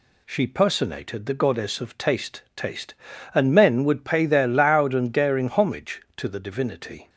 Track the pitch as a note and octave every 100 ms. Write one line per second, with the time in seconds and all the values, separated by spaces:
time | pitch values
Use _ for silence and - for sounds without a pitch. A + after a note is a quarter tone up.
0 | _ _ - - B2+ - G3+ - A2 C#2+
1 | - A2+ A2+ C#3 D3 A#2 G#2 - A#2 -
2 | - A#2+ - - _ - F#2+ - - -
3 | - - - D#3 C3+ E3+ G3 A#2+ C#3+ C3+
4 | - E3 D#3+ D3 B2+ B2+ D3 D#3 C#3+ C3
5 | B2 C3 C#3+ C3+ B2+ - G3 D#2+ - -
6 | _ - G#2+ G2 G2 G2+ B2 E2+ - D#2+
7 | -